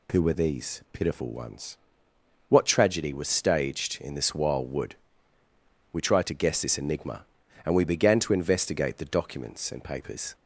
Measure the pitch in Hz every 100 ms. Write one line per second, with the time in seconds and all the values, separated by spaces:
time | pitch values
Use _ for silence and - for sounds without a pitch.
0 | - 92 82 80 82 65 - - _ -
1 | 85 - 62 58 58 50 - - _ _
2 | _ _ _ _ _ 139 - - 101 90
3 | 76 69 73 - 95 82 69 65 - -
4 | 69 71 - 78 76 69 64 69 62 -
5 | _ _ _ _ _ _ _ _ _ 82
6 | - 98 - 76 82 - - - 71 76
7 | 67 53 - _ _ - 80 90 85 85
8 | 104 110 - 95 87 92 - 78 69 -
9 | 73 87 - 67 58 - - 64 - 69
10 | - 58 - -